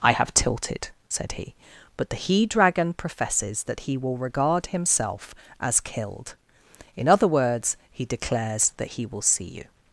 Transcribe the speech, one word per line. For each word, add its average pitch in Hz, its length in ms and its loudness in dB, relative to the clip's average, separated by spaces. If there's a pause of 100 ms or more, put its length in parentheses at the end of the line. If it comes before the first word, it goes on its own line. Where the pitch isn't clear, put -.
"I 120 120 6
have 120 220 2
tilted," - 560 -2 (180)
said - 260 -6
he, - 220 -10 (420)
"but - 120 -2
the 117 80 -4
he 202 300 4
dragon 180 460 4
professes - 720 -4
that - 160 -6
he 135 160 -2
will 127 200 -2
regard 139 500 0
himself 117 680 -2 (240)
as - 220 0
killed. - 540 -8 (600)
In 127 140 2
other 196 180 8
words 123 500 2 (140)
he - 140 -6
declares 113 720 0
that 110 120 -4
he 120 180 -6
will 104 140 -8
see - 240 0
you." 87 200 -14 (280)